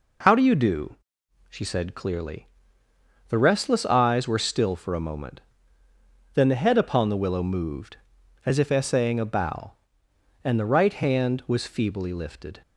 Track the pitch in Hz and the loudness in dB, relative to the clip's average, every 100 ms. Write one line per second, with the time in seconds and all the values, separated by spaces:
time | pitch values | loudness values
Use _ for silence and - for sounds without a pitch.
0 | _ _ 190 226 262 190 117 78 69 - | _ _ 4 6 4 4 2 0 -6 -12
1 | _ _ _ _ _ - 107 90 87 - | _ _ _ _ _ -10 -6 -4 -6 -6
2 | 98 85 78 - - _ _ _ _ _ | -6 -4 -6 -12 -18 _ _ _ _ _
3 | _ _ _ 117 139 208 - 247 - 123 | _ _ _ 4 4 4 0 -2 2 2
4 | 120 120 127 110 - - 104 90 - 85 | 4 0 0 -2 -2 0 0 0 -4 -4
5 | 80 76 69 - _ _ _ _ _ _ | -4 -8 -10 -16 _ _ _ _ _ _
6 | _ _ _ - 135 123 202 233 - 127 | _ _ _ 2 2 2 2 2 2 0
7 | 107 101 95 92 90 92 82 71 - - | 0 0 -2 0 -2 -2 -4 -6 -12 -20
8 | _ _ _ _ 131 135 143 135 135 131 | _ _ _ _ -2 0 0 0 0 0
9 | 117 117 110 107 85 - - _ _ _ | 0 -2 -2 -2 -2 -6 -14 _ _ _
10 | _ _ _ _ - 117 107 147 196 - | _ _ _ _ -2 -2 2 2 2 0
11 | 147 131 127 127 - 117 - - 104 98 | 0 0 0 -4 -2 -4 -4 -4 -2 -2
12 | 90 87 76 - 78 92 _ | -6 -6 -8 -10 -16 -16 _